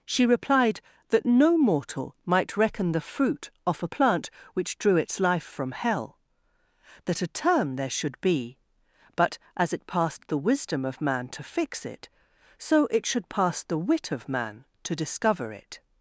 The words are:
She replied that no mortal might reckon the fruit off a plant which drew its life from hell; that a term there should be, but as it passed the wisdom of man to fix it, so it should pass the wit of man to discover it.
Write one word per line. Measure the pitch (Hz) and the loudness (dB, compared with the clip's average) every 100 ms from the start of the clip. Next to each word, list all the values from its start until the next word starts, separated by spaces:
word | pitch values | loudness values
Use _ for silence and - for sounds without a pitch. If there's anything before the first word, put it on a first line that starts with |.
She | - - | -4 2
replied | 240 233 - 277 240 - _ _ _ | 4 4 4 4 4 0 _ _ _
that | 220 | 0
no | - 240 302 339 | 4 6 6 6
mortal | 254 151 - 135 135 _ | 4 2 -2 -8 -8 _
might | - 185 - - | 2 2 2 0
reckon | - - 180 | 0 0 0
the | 160 | 0
fruit | - - 262 147 - _ - | -4 -2 0 0 -8 _ -4
off | - | -4
a | |
plant | 165 - 269 175 - - - | -6 0 2 2 -4 -18 -8
which | - 180 - | -6 -6 0
drew | 214 175 | 2 2
its | - - | 0 0
life | 190 175 | 0 0
from | - - 131 | -4 -8 -8
hell; | - 240 180 110 _ _ _ _ _ _ _ _ - | -4 -2 -2 -6 _ _ _ _ _ _ _ _ -10
that | - 165 | -6 -4
a | 175 | -4
term | - 330 349 151 | -2 2 2 0
there | 131 135 | -4 -6
should | - 147 - | -4 -6 -2
be, | 190 156 120 127 _ _ _ _ _ | 0 0 -2 -14 _ _ _ _ _
but | - 170 - _ | -2 0 -2 _
as | - 175 | -2 -2
it | 170 - | -2 -4
passed | 185 160 - - | -2 0 -2 -4
the | 151 | -2
wisdom | 160 269 - 143 | 0 -2 -2 -4
of | 131 131 | -4 -4
man | 147 131 123 | -2 -2 -6
to | - | -12
fix | - - 320 - | -6 -4 -4 -6
it, | 117 - - _ _ _ _ _ | -10 -12 -20 _ _ _ _ _
so | - 311 294 | 2 4 4
it | 220 | 0
should | - 247 - | 0 -4 -4
pass | - 180 - | 0 0 0
the | - 160 | -4 -4
wit | 190 320 - | 0 -2 -2
of | 131 - | -8 -4
man | 131 113 107 _ _ | -4 -4 -10 _ _
to | - | -8
discover | 160 156 - 220 196 117 | -4 -4 0 0 0 -4
it. | 101 _ - _ _ | -10 _ -20 _ _